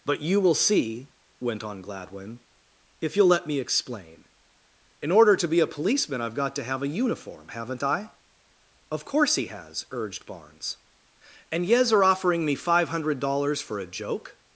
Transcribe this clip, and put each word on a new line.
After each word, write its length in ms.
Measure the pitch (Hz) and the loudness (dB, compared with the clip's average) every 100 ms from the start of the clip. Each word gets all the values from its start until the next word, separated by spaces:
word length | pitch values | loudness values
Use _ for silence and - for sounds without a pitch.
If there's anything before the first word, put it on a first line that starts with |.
"But 160 | - 143 | -2 -2
you 180 | 151 202 | 2 4
will 160 | 185 | 4
see," 540 | 151 - 202 113 113 139 _ _ _ | 4 4 2 2 -6 -12 _ _ _
went 240 | 123 110 | -4 -4
on 180 | 107 98 | -8 -10
Gladwin, 580 | 95 95 92 98 98 120 _ _ _ _ _ _ | -10 -10 -10 -12 -12 -14 _ _ _ _ _ _
"if 160 | 160 | -2
you'll 120 | 196 185 | 4 6
let 200 | 175 151 | 6 2
me 120 | 143 | -4
explain. 680 | 123 - - 113 82 82 _ _ _ _ _ _ _ _ | 0 -2 -2 -10 -12 -20 _ _ _ _ _ _ _ _
In 100 | 147 | 2
order 240 | 196 220 | 6 6
to 120 | 185 160 | 4 4
be 120 | 170 | 2
a 80 | 156 | 2
policeman 540 | - 170 269 - 127 | 0 -2 0 -2 -4
I've 140 | 117 | -4
got 200 | 117 139 | -4 -4
to 80 | 139 | -4
have 200 | 120 131 | -6 -4
a 40 | 143 | -4
uniform, 640 | 165 254 - 104 82 76 | -2 -2 -2 -8 -14 -12
haven't 340 | 117 117 127 | -10 -8 -4
I?" 280 | 139 165 214 _ _ _ _ _ _ _ _ | -2 -2 -4 _ _ _ _ _ _ _ _
"Of 140 | 151 | -8
course 300 | - 294 277 | -2 0 2
he 120 | - 104 | 0 -4
has," 380 | 104 80 78 - | -10 -12 -12 -10
urged 340 | 127 107 98 | -8 -6 -8
Barnes. 520 | - 90 78 78 - - _ _ _ _ - - _ | -12 -14 -16 -12 -12 -12 _ _ _ _ -20 -20 _
"And 140 | 170 | -4
yez 280 | 180 240 240 | 2 2 4
are 100 | 214 | 6
offering 420 | 190 185 180 170 | 6 4 2 2
me 100 | 156 | 0
five 340 | 135 - 170 151 | -2 2 2 2
hundred 300 | 160 151 139 | -2 -2 -2
dollars 420 | 139 139 143 147 | 0 0 0 -2
for 180 | - 104 | -4 -6
a 80 | 92 | -6
joke?" 500 | - 104 196 - - _ | -8 -6 -6 -8 -20 _